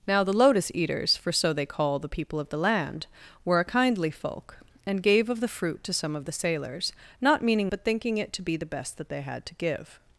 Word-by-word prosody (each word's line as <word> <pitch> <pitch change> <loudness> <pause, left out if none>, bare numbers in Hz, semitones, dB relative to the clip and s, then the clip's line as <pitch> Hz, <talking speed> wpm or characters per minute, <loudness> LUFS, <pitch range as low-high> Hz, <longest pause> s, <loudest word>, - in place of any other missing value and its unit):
Now 200 0 +5
the 195 0 0
Lotus 240 -4 +6
eaters, 170 -2 +2
for 175 - -4
so 170 -1 +3
they 145 -2 -2
call 140 -1 -1
the 150 - -9
people 155 -2 -6
of 150 0 -6
the 150 - -5
land, 165 -4 0 0.4
were 175 -1 +4
a 175 - +2
kindly 240 -6 +2
folk, 150 - -9 0.3
and 195 -1 -2
gave 215 +3 +6
of 245 -2 -2
the 245 - 0
fruit 175 -7 -5
to 190 - -6
some 160 -3 -1
of 145 -2 -8
the - - -7
sailors, 170 +2 -2 0.3
not 285 +1 +4
meaning 220 -4 +3
but 205 - -6
thinking 225 0 0
it 210 - -4
to - - -4
be 165 -3 -2
the 170 - -7
best 140 -4 -8
that 155 -1 -11
they 145 - -6
had 140 - -9
to 170 - -11
give. 170 -1 -5
175 Hz, 240 wpm, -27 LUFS, 155-215 Hz, 0.4 s, Lotus